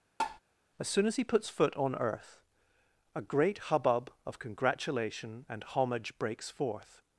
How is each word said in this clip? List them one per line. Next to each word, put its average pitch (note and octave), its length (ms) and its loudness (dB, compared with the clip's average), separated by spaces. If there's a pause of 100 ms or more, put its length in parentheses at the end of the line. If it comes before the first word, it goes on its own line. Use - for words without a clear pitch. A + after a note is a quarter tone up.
(800)
As E3+ 80 -4
soon G3+ 180 2
as A3+ 100 0
he B3 80 0
puts - 240 0
foot - 280 2
on C3+ 180 0
earth, - 460 -4 (720)
a D#3 60 -4
great D3+ 380 2
hubbub C3 520 2 (160)
of - 140 -10
congratulation A#2 1080 -2
and A2+ 140 -8
homage B2 560 -2
breaks A2+ 320 -4
forth. - 540 -6 (140)